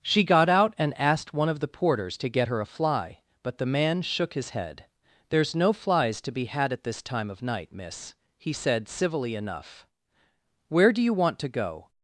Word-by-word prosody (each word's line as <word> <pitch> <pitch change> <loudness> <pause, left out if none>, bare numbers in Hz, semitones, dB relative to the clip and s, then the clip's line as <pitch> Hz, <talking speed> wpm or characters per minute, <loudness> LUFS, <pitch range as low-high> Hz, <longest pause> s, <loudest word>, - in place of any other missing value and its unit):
She 210 0 +5
got 170 -2 +6
out 205 +4 +6
and 150 -2 0
asked 145 +2 +1
one 150 0 0
of 160 -2 -1
the 150 - -3
porters 115 - -1
to 130 - -4
get 125 -1 +1
her 115 -3 -2
a - - -4
fly; 155 +4 -2 0.2
but 125 0 -6
the 130 - -3
man 155 +6 +1
shook 170 0 -2
his 135 -5 -6
head. 85 - -8 0.4
"There's 155 0 +2
no 185 +6 +3
flies 170 - 0
to - - -7
be 125 -1 -4
had 140 +2 -1
at 125 - -6
this 115 -1 -6
time 110 -4 -5
of 100 +2 -13
night, 120 -4 -6
miss," - - -12 0.2
he 155 - -5
said, 115 -6 -1
civilly 140 - -2
enough. 105 -2 -10 0.8
"Where 190 +9 +7
do 240 - 0
you 235 -1 +3
want 175 -5 +1
to 145 - -4
go?" 80 -9 -6
145 Hz, 210 wpm, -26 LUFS, 120-170 Hz, 0.8 s, Where